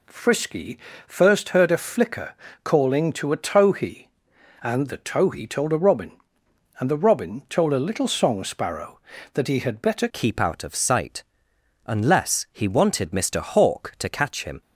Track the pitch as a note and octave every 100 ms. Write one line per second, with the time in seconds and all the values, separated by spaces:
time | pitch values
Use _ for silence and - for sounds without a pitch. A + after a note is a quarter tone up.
0 | _ - - A3+ - F#2 F#2 - - -
1 | - - F#3 G3+ - F#3 F3 E3+ - -
2 | A#3 - D#2+ - - - - D#3 C3 C#3
3 | D#3+ - C#3+ D3 - G3+ G3+ - G2 -
4 | _ _ _ _ _ _ A#2+ B2 C#3 -
5 | - C#3 F3+ - A2+ - D3+ D#3 G3 C#3
6 | - _ _ _ _ _ _ - C3+ D3
7 | G#3+ E3 F2 A#2 _ - D#3+ C#3 D#3 A3+
8 | C4 - D#3+ G2+ F#2 - F#2 D#2+ E2 _
9 | _ - - - C3 C3 B2 A2 A3 G#3+
10 | A#3 - A#2 - F#2 - - - - B2
11 | C#2+ - _ _ _ _ _ _ - A2
12 | A#2 F3 - - - - G#2 A2 G3+ -
13 | F2 F#2+ - E2 - - C#3+ - - _
14 | F#2+ - C#3+ - - C#2 _